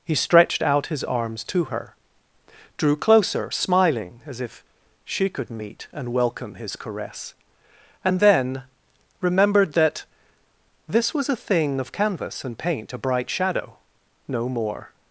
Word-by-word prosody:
He 160 - -2
stretched 170 +3 +5
out 145 -2 +2
his 155 -4 -4
arms 115 -3 -3
to 175 -3 0
her, - - -7 0.8
drew 150 -1 +3
closer, 220 +5 +4
smiling 150 - +1
as 130 -3 -9
if 120 - -8 0.4
she 195 0 0
could 130 -9 -7
meet 110 -2 -10
and 125 -5 -6
welcome 125 -1 -1
his - - -7
caress, - - -8 0.7
and 185 -1 +2
then 135 -10 +4 0.6
remembered 195 0 +4
that 160 -1 +2 0.8
this 230 0 +2
was 285 -3 -1
a 270 - +1
thing 155 -10 0
of 130 - -8
canvas 205 -8 -2
and 120 -4 -6
paint 155 -10 -4
a 125 - -6
bright 125 -2 -1
shadow; 185 0 -2 0.5
no 120 +1 -2
more. 115 -4 -4
150 Hz, 145 wpm, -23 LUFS, 125-185 Hz, 0.8 s, stretched